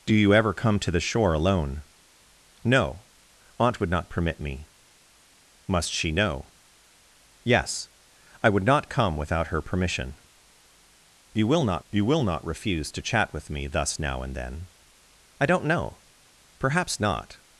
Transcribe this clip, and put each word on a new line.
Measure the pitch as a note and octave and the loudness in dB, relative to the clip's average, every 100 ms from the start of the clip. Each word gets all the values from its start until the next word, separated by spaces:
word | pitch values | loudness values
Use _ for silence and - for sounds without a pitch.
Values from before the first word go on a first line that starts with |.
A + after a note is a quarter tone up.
"Do | - | 4
you | G#2+ G2+ | 4 8
ever | G#2 A2 | 6 4
come | F#2+ A2+ G2+ | 0 0 2
to | - | 0
the | E2+ | -2
shore | - A#2 G2+ | 0 2 2
alone?" | D#2 F2 F#2+ D2 C#2+ - _ _ _ _ _ _ _ | 4 2 2 0 -6 -12 _ _ _ _ _ _ _
"No. | A2 C3 D#2 F2+ - _ _ _ - - | 2 2 2 -6 -20 _ _ _ -20 0
Aunt | A#2+ A2+ | 0 2
would | F#2+ | -2
not | F2 - | -2 -2
permit | - E2+ - | -2 -2 -2
me." | D2 C2+ D2 _ _ _ _ _ _ _ _ _ - | -8 -8 -14 _ _ _ _ _ _ _ _ _ -2
"Must | F2+ - | -2 0
she | - E2 | -2 0
know?" | D#2 G#2 C2+ - _ _ _ _ _ _ _ _ _ | 0 0 -2 -10 _ _ _ _ _ _ _ _ _
"Yes. | A#2 A2+ - - - _ _ _ - - | 2 2 2 -8 -10 _ _ _ -20 0
I | A2+ | 2
would | G2+ | 4
not | F#2+ C#3+ - | 4 2 2
come | - G#2 | 0 0
without | D2+ D2+ E2 E2 | 0 -2 -2 0
her | D#2+ | -4
permission." | - F#2 F#2 - C2 - _ _ _ _ _ _ _ _ _ _ _ | -2 -2 -2 -4 -8 -12 _ _ _ _ _ _ _ _ _ _ _
"You | A2 | 0
will | G#2+ E3 | 2 2
not | B2 E2+ - | 2 -2 -2
you | G#2 | -2
will | G#2 D#3+ | 2 2
not | A2 E2 | 0 -2
refuse | E2 D#2+ G#2+ E2 D2 | -6 -6 -4 -4 -4
to | - | -8
chat | - A2 G2 | -2 -2 -2
with | D#2 - | -4 -8
me | D2 C#2 | -8 -4
thus | D2+ C#2+ - | -2 -4 -4
now | D2 C2 | -6 -6
and | C2 | -8
then?" | C2 B1 C2+ F2+ _ _ _ _ _ _ _ | -8 -10 -12 -14 _ _ _ _ _ _ _
"I | C#3+ | 0
don't | F3+ | 0
know. | D3+ D#3+ A1+ - _ _ _ _ _ _ | 0 -2 -4 -10 _ _ _ _ _ _
Perhaps | C3+ E3 F3 - | -2 -2 -2 -2
not." | G#2+ A#1+ - - _ | -2 -2 -8 -20 _